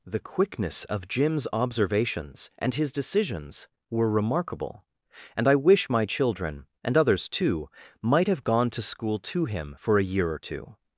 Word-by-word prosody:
The - - -4
quickness - - -1
of 100 -3 -6
Jim's 150 +6 +1
observations 105 - -1
and 125 - -1
his 150 0 0
decisions 135 - 0 0.2
were 115 0 +1
remarkable, 110 +11 -2 0.5
and - - +2
I 140 - +8
wish 180 +4 +5
my 115 -3 +2
children, 90 - -2 0.2
and - - 0
others - - +4
too, 75 -2 -1 0.3
might 150 - +3
have 185 - 0
gone 120 +1 +2
to 115 0 -4
school 110 0 +1
to 165 - -2
him 75 -9 -7
for 105 -2 +2
a 100 - +3
year 95 -2 -1
or 80 - -6
two. - - -10
115 Hz, 165 wpm, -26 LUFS, 95-140 Hz, 0.5 s, I